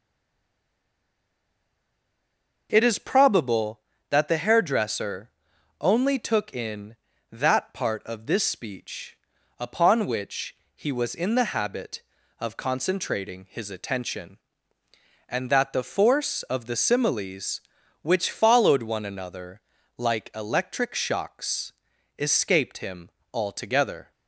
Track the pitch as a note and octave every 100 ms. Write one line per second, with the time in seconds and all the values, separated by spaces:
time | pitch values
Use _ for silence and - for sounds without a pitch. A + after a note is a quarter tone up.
0 | _ _ _ _ _ _ _ _ _ _
1 | _ _ _ _ _ _ _ _ _ _
2 | _ _ _ _ _ _ _ - A#3+ -
3 | - C4 C#4 G3+ B2 A2+ G#2+ A2+ _ _
4 | _ C#3+ D3+ D#3+ F3+ A3+ E3+ B2+ G#2+ -
5 | G#2+ F#2+ A2+ _ _ _ _ _ D#3+ A#3
6 | C4+ C#4 - A3 - B2 A2+ G#2+ G#2 A#2
7 | _ _ _ A#2 D3 G#3 - - A#2+ A2
8 | - A2+ A2+ G3 - - A2 F#2+ - -
9 | - _ _ _ _ _ A#2+ - E3+ A3+
10 | E3 A2 G2+ - - _ _ _ D3+ B2
11 | A#2+ - F#3 A#3+ A#3 B2 G#2 G2 - -
12 | _ _ _ _ A#2 - C3+ B2+ - F#3+
13 | - G#2 F#2 F#2 F#2 - G2+ F#2+ - B2+
14 | A#2 G2+ F2+ F#2+ _ _ _ _ _ _
15 | _ _ _ B2+ B2+ C#3 C#3 C3 B2 -
16 | G#3+ C#4+ - - - B2+ A2+ A#2+ - B3
17 | A#3 A2+ F#2+ F#2+ - - _ _ _ _
18 | D3 F3+ - - A3 A#3+ G3 C#3 A2 A2
19 | G#2 G2 F#2 F#2 F2+ G2 _ _ _ -
20 | A#2+ A2+ - A2 G#2+ D3 - - A#3+ -
21 | - F#2+ D#2+ _ - - - _ _ _
22 | _ - D3 - - F3 B2 - G2+ F2+
23 | E2+ _ _ B2 G#2 - G2+ C3 A#2 E2+
24 | - _